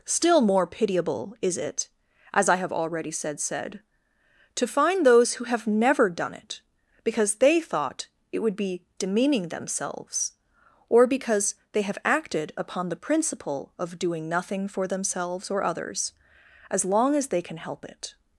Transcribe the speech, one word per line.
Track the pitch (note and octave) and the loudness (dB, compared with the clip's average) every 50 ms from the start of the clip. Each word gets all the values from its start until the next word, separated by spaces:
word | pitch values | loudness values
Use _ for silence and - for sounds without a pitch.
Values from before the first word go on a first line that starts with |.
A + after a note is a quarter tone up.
| _ | _
Still | - - - - E4+ F4 D#4 | -4 -2 2 4 6 6 6
more | A#3+ G3+ F#3+ F#3+ F3 | 6 6 4 4 2
pitiable | E3+ - - A3+ G3+ F#3 F3 E3 F3+ B2+ G2 A#2+ E3+ A3+ _ | 0 0 -2 0 2 2 0 0 0 -2 -4 -6 -10 -8 _
is | - F#3 D#3+ | -2 -2 -2
it, | - A2 B2+ - - - _ _ _ _ _ _ _ _ - - | -2 -6 -4 -6 -6 -8 _ _ _ _ _ _ _ _ -2 0
as | G3 G3 G3 | 2 4 4
I | F3+ | 2
have | F#3 F#3 D#3+ - | 2 0 -4 -2
already | - E3 D#3+ E3+ D#3+ D#3+ D#3 | -4 -4 -4 -4 -6 -6 -6
said | D#3+ - - D#3 D3 D3 | -8 -6 -6 -6 -6 -4
said, | - - D#3+ - A2 - - G3+ _ _ _ _ _ _ _ _ _ _ _ _ _ _ _ | -6 -6 -4 -6 -8 -8 -12 -14 _ _ _ _ _ _ _ _ _ _ _ _ _ _ _
to | - B3+ | -2 -2
find | A3+ - C#4 D4 E4 F#4+ G4 D#4+ | 0 2 2 2 4 2 4 6
those | B3+ A#3+ A#3 A#3+ A#3 - | 8 8 8 6 4 0
who | - A#3+ | -6 -4
have | A#3+ A#3+ A3 - | -4 -4 -2 0
never | A3 G#3 G#3+ A3+ B3+ D4 - A#3+ F#3 | 0 2 4 4 4 4 4 2 2
done | E3+ E3 D3 A#2+ - | 2 -4 -6 -6 -6
it, | - - _ - - _ _ _ _ _ _ _ _ _ | -12 -14 _ -16 -16 _ _ _ _ _ _ _ _ _
because | A#3 A3 A#3 G#3+ G#3 - | -2 0 2 0 0 2
they | _ C4 C#4 E4 E4 | _ 6 6 6 4
thought | D#4+ - - D#3 C#3+ B2+ - - - _ _ _ _ _ | 0 -2 -4 -2 -2 -4 -6 -10 -14 _ _ _ _ _
it | - F#3 | -6 -2
would | G#3 A3+ F#3 | -2 -2 -2
be | G#3 G3+ F#3+ F3+ F3 _ _ _ | -2 -4 -4 -4 -6 _ _ _
demeaning | _ G3+ F#3 G3 A3 B3+ C#4+ D4 A3 F3 D#3+ | _ -4 0 2 2 4 4 2 0 -2 -4
themselves | - - - D#3+ - - C#3+ C#3+ - - - _ - - - - _ _ _ _ _ _ _ _ _ _ _ | -8 -10 -8 -6 -6 -6 -6 -6 -8 -10 -12 _ -6 -4 -4 -4 _ _ _ _ _ _ _ _ _ _ _
or | _ - A#3 B3 | _ 6 6 6
because | A#3+ C4+ - - A#3+ A3 G3+ G3+ - - _ _ _ | 6 4 -2 0 0 0 0 0 -2 -4 _ _ _
they | - G#3+ G3+ | -2 -2 -2
have | G3+ F#3+ - _ | -2 -6 -2 _
acted | G#3+ C4 D#4 D#4 - - D#3+ D#3 - - | 2 0 0 0 -4 -4 -4 -4 -4 -6
upon | - F3+ - - F#3 F3+ F3 | -8 -8 -6 -6 -6 -4 -4
the | E3 | -6
principle | - - - D4 D#4+ D4+ - - - - - C#3+ C3+ - _ _ | -8 -2 0 0 0 0 -2 -6 -6 -6 -6 -6 -6 -8 _ _
of | - F3 E3+ F3+ E3+ | -8 -8 -8 -6 -4
doing | - E3+ E3+ D#3+ D#3 | -4 -2 -2 -4 -4
nothing | D#3+ E3+ F3 F#3 - G#3 F#3+ G3 | -2 -2 -2 -2 -2 -6 -6 -6
for | G3 - G3+ F#3+ | -6 -4 -4 -4
themselves | F#3 G3 F#3 G3 - - F#3 F3+ F3 F3+ F#3 - - | -2 -4 -4 -4 -4 -4 -4 -4 -4 -6 -8 -6 -4
or | G3 G3+ | -4 -2
others, | - - E3 - - - G3+ - - - _ _ _ _ _ - _ - - - - - | -2 -2 -4 -4 -8 -8 -6 -6 -8 -8 _ _ _ _ _ -20 _ -20 -20 -20 -12 -6
as | - F#3 - | -4 -2 0
long | F#3 G3 G#3+ B3 C#4 D4 | 2 2 2 2 4 2
as | D4 C4 | 0 0
they | - - F3 F3 | 0 -2 -2 -2
can | - E3 | -4 -12
help | D#3+ - - E3 - - | -12 -10 -12 -12 -12 -14
it. | - - _ - - - _ _ _ _ | -20 -16 _ -14 -16 -16 _ _ _ _